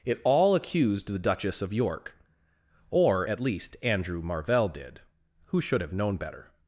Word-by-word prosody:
It 120 -2 -2
all 180 +10 +6
accused 110 - 0
the 100 -1 -4
Duchess 95 +1 -1
of 100 0 -5
York, 120 +2 -3 0.7
or 135 - +4
at 110 +2 -3
least 125 -9 -3
Andrew 90 -7 -1
Marvell 90 +7 +1
did, 70 -5 -14 0.5
who 180 - 0
should 130 -5 0
have - - -7
known 100 0 -1
better. 70 - -11
105 Hz, 160 wpm, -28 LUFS, 90-125 Hz, 0.7 s, all